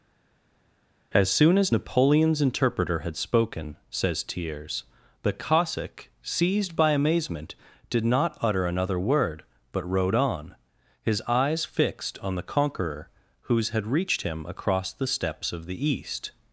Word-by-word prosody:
"As 95 -2 +5
soon 165 - +6
as 195 -1 +3
Napoleon's 150 +4 +4
interpreter 125 - +1
had 80 0 -6
spoken," 80 -9 -1
says - - 0
Thiers, 75 -3 -5 0.4
"the - - +2
Cossack, 165 +2 -1
seized 185 0 0
by 155 -1 +5
amazement, 145 - 0 0.3
did 115 -2 +1
not 130 +8 +2
utter 105 -5 +1
another 90 +1 -1
word, 90 - +1 0.3
but 90 -2 -3
rode 95 0 +1
on, 120 - 0 0.5
his 110 -2 +1
eyes 135 +7 +2
fixed - - -2
on 95 -1 -3
the 90 - -4
conqueror 95 - -2 0.3
whose 115 -2 +1
had 110 -2 -2
reached 165 +10 +1
him 80 -1 -5
across 95 +1 -2
the 135 - -4
steppes 130 - -1
of 85 -1 -8
the 90 +9 -7
East. 145 -3 -2
115 Hz, 140 wpm, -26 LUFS, 90-150 Hz, 0.5 s, soon